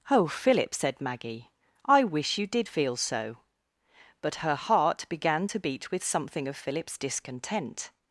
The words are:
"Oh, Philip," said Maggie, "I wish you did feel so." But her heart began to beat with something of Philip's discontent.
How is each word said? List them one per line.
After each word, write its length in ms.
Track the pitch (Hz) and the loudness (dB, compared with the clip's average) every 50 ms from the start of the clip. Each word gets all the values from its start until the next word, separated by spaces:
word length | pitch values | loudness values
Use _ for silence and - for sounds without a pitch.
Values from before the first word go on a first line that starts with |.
| _ - | _ 4
"Oh, 180 | 277 240 180 | 4 4 4
Philip," 460 | 147 - - - 254 254 180 - - - | 4 -2 0 4 4 4 4 2 -2 -4
said 260 | - - 139 135 _ | -2 -2 -2 -2 _
Maggie, 520 | 139 127 123 120 - 117 113 117 120 _ _ _ _ _ _ _ _ | -6 -6 -6 -6 -8 -10 -10 -10 -14 _ _ _ _ _ _ _ _
"I 180 | - 277 277 262 | 6 6 8 8
wish 340 | 202 151 151 147 - - | 4 2 0 0 0 -2
you 100 | - 208 | -2 -2
did 220 | 202 - 240 226 | 0 0 0 0
feel 280 | - - 160 143 131 123 | 0 0 0 0 0 0
so." 440 | 120 - - 135 113 110 110 117 - _ _ _ _ _ _ _ _ _ _ _ - - - _ _ | -2 -4 -2 -2 -4 -4 -6 -10 -14 _ _ _ _ _ _ _ _ _ _ _ -20 -20 -20 _ _
But 160 | - 151 - | -6 -4 -4
her 180 | - 165 160 147 | -2 0 0 0
heart 500 | 139 - - 226 185 151 165 - - - _ | 0 2 4 4 6 6 4 2 0 -6 _
began 400 | 170 156 - 165 151 160 190 | -8 0 0 2 2 2 0
to 120 | 196 - 208 | -2 -4 -4
beat 320 | - 151 135 135 - - | -4 -4 -4 -4 -6 -6
with 140 | - 185 - | -6 -4 -4
something 420 | - - 170 143 - - 165 139 | -2 -2 -2 -2 -2 -6 -6 -6
of 80 | 131 143 | -6 -8
Philip's 440 | - - 147 135 160 165 - - - | -6 -6 -6 -4 -4 -6 -8 -8 -6
discontent. 920 | - 135 - - _ - 127 127 - - 208 214 185 - - - - - _ _ _ _ | -6 -4 -4 -6 _ -10 -12 -10 -8 -4 -4 -4 -4 -6 -8 -10 -14 -14 _ _ _ _